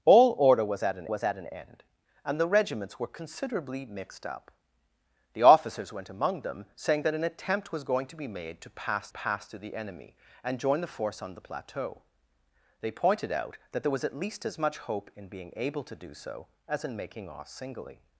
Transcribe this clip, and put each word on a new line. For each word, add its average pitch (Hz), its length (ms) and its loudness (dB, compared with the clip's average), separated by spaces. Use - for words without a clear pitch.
All 233 360 10
order 127 260 8
was 101 160 -2
at 95 160 0
an 85 100 -10
was 107 160 -4
at 101 160 0
an 90 100 -10
end, - 380 -14
and 151 160 -2
the 165 80 2
regiments 165 500 0
were - 220 -8
considerably 156 640 -6
mixed 101 400 -12
up. 67 260 -10
The 107 80 0
officers 120 500 8
went 98 160 -10
among 135 340 -2
them, 80 320 -8
saying 151 300 0
that 156 120 0
an 156 100 -2
attempt 190 480 -4
was 151 100 -6
going 131 240 0
to 147 100 -18
be 151 120 -10
made 85 320 -10
to 110 100 -16
pass - 400 -4
pass - 400 -6
through 107 120 -12
the 101 160 -10
enemy, 92 400 -10
and 127 160 -4
join 139 220 2
the 175 120 -8
force 104 280 -4
on 98 120 -10
the 82 80 -16
plateau. - 600 -10
They 113 100 -4
pointed 175 400 0
out 64 260 -4
that 123 120 -4
there 147 80 0
was 135 120 -2
at 151 120 -4
least 190 300 -8
as 208 140 -6
much 151 200 -2
hope 104 360 -6
in 101 140 -16
being 90 260 -12
able 143 280 -4
to 113 120 -12
do 85 180 -14
so 60 340 -12
as 147 160 -6
in 131 120 -8
making 98 340 -10
off 73 180 -14
singly. 113 540 -14